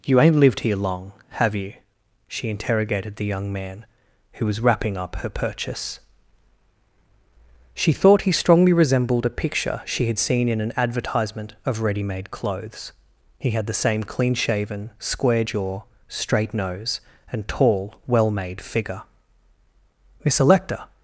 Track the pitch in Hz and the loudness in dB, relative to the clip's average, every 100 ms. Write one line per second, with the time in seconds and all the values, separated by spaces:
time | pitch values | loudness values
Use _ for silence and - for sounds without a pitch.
0 | - 127 156 151 139 - 117 98 98 90 | 4 6 6 8 6 6 -2 0 -2 -4
1 | 95 - - - 113 104 98 - _ _ | -10 -20 -18 -2 -2 0 -8 -14 _ _
2 | _ _ _ - 113 104 - 110 107 101 | _ _ _ -8 -6 -6 -2 -2 0 -4
3 | 101 101 104 98 101 98 95 95 - _ | -6 -6 -4 -4 -4 -6 -8 -12 -18 _
4 | _ _ _ - 110 104 117 107 110 95 | _ _ _ -4 -4 2 2 2 -2 -4
5 | 90 - 113 - 110 104 - 117 - - | -6 -6 -8 -4 -6 -6 -8 -8 -10 -14
6 | _ _ _ _ _ _ _ _ _ _ | _ _ _ _ _ _ _ _ _ _
7 | _ _ _ _ - - _ - - - | _ _ _ _ -20 -20 _ -2 0 4
8 | 196 202 196 165 - 170 185 170 147 131 | 6 6 4 0 4 6 6 6 4 4
9 | 120 120 120 - 156 - - - - - | 2 0 0 -2 -4 -4 -6 -6 -8 -4
10 | 113 110 - 123 120 110 107 123 120 120 | -2 -2 0 0 2 0 -2 -2 -2 -2
11 | - 123 107 110 104 - - 110 110 101 | -2 -2 -2 -6 -12 -6 -4 -2 -2 0
12 | 101 95 95 - 110 95 104 - - _ | -2 -4 -8 -6 -4 -4 -8 -14 -18 _
13 | _ _ _ _ 127 110 107 104 123 110 | _ _ _ _ -2 -2 -2 -2 0 0
14 | 107 - 123 123 - 104 104 104 107 - | -4 -2 0 0 0 -2 -2 -6 -10 -12
15 | - - 127 117 113 - 95 95 - _ | -10 -2 2 2 0 -2 -4 -6 -12 _
16 | _ - - 113 107 110 92 90 113 - | _ -10 -2 0 0 -2 -4 -4 -8 -8
17 | _ _ - 113 104 - 131 101 101 - | _ _ -10 -8 -8 2 4 4 -4 -12
18 | - 120 110 104 92 92 - 117 107 95 | 0 2 2 0 -6 -10 -4 -4 -4 -10
19 | - _ _ _ _ _ _ _ _ _ | -12 _ _ _ _ _ _ _ _ _
20 | _ _ 151 - 135 185 - 101 - _ | _ _ -2 4 6 6 2 -10 -10 _